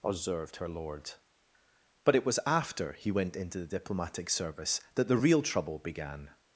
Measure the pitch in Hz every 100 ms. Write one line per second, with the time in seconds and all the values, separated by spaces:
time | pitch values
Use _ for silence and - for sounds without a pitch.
0 | 95 95 98 85 78 - 87 82 80 73
1 | - - _ _ _ _ _ _ _ _
2 | - 131 131 - 143 165 - - 80 -
3 | 104 98 92 95 87 92 85 95 - 95
4 | 85 - 87 - 82 78 78 - - -
5 | 120 123 143 160 - 98 78 78 85 82
6 | 73 73 71 - _